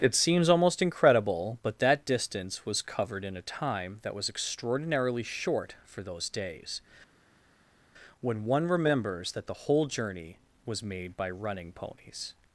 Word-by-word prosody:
It 130 -3 +5
seems 170 0 +6
almost 175 +1 +6
incredible, 115 - +4
but 110 -1 -3
that 140 +3 +4
distance 100 -6 -2
was 105 -1 0
covered 100 -1 -5
in 95 -2 -7
a 90 - -12
time 95 +4 -5
that - - -7
was 100 +3 -2
extraordinarily 125 -1 -1
short - - -3
for 100 - -12
those 90 -1 -5
days, - - -6 1.4
when 115 -3 -2
one 140 +8 +2
remembers 140 - +1
that - - -8
the - - -11
whole 150 +1 +5
journey 100 - -6 0.3
was 110 -2 -4
made 90 -3 -8
by 95 -1 -4
running 95 -3 -7
ponies. - - -11
110 Hz, 150 wpm, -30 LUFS, 95-140 Hz, 1.4 s, seems